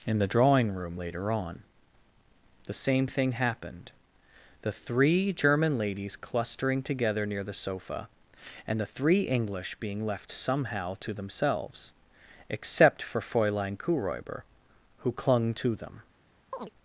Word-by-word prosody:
In 110 -1 +1
the 100 -2 +2
drawing 120 0 +5
room 90 -2 -7
later 90 +3 -6
on, 100 -6 -3 1.1
the - - -6
same 135 0 +2
thing 130 -1 0
happened, 120 -1 -4 0.7
the - - -3
three 165 +11 +2
German 145 -2 +4
ladies 100 -2 -2
clustering 130 +3 -1
together 110 -7 -1
near 100 -1 -4
the 100 +1 -8
sofa, 95 -1 -4 0.6
and 110 0 -2
the 105 - -2
three 165 - +3
English 105 - -2
being 105 0 -5
left 105 -3 -5
somehow 110 -9 -1
to 110 - -5
themselves, 100 -1 -2 0.6
except - - +6
for - - -4
Fräulein 105 -3 0
Kuhräuber, 170 -5 -3 0.6
who 125 - -1
clung 120 -2 +2
to 120 -1 0
them. - - -14
115 Hz, 130 wpm, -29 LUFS, 100-130 Hz, 1.1 s, except